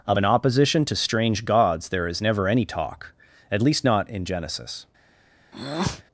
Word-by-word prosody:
Of 100 Hz, 0 st, +2 dB
an 100 Hz, -, +2 dB
opposition 135 Hz, +7 st, +3 dB
to 140 Hz, -, -3 dB
strange 110 Hz, -1 st, 0 dB
gods 105 Hz, -7 st, +2 dB
there 90 Hz, -2 st, -2 dB
is 85 Hz, +3 st, -5 dB
never 105 Hz, -3 st, +1 dB
any 120 Hz, 0 st, +2 dB
talk, -, -, -8 dB, 0.4 s
at 105 Hz, +2 st, 0 dB
least 150 Hz, +3 st, +2 dB
not 105 Hz, -6 st, +2 dB
in 95 Hz, -5 st, -8 dB
Genesis. 85 Hz, -9 st, -7 dB
105 Hz, 155 wpm, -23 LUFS, 95-120 Hz, 0.4 s, opposition